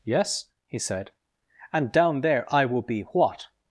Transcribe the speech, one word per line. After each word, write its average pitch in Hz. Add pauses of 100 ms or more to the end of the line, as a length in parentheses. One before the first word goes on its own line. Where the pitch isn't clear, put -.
"Yes," 139 (160)
he 113
said, 98 (600)
"and 139
down 160
there 143
I 143
will 123
be 110
what?" - (200)